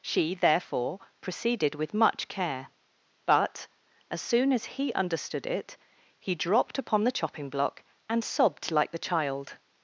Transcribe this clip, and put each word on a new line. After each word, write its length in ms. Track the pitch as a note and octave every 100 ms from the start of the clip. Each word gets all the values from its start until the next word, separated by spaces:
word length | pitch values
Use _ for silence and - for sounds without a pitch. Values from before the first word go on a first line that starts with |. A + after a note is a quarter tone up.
She, 320 | - G3+ D#3+
therefore, 640 | F3+ E3+ D#3+ - C3+ B2 F#3 - _
proceeded 540 | - - A#3 A#3+ D3
with 180 | D3 D3+
much 340 | G#3 A3 - -
care; 420 | - F3 C3 C3+ _ _ _ _ _
but, 420 | - D3+ F#3+ - - _ _ _ _
as 120 | E3
soon 340 | - A#3+ C4+
as 120 | B3+
he 280 | - - C#4
understood 520 | - F3+ D#3+ - D3
it, 320 | - F3+ - - _ _ _ _
he 160 | -
dropped 440 | E3+ E3+ A3 - -
upon 240 | B3 G#3
the 80 | A3
chopping 380 | - D#3 - C#3+
block 340 | C#3 C#3+ - _ _ -
and 140 | A#3
sobbed 500 | A3 - A3+ - -
like 220 | D#3 -
the 80 | E3
child. 580 | - E3+ D3 C#3 C#3 - _ _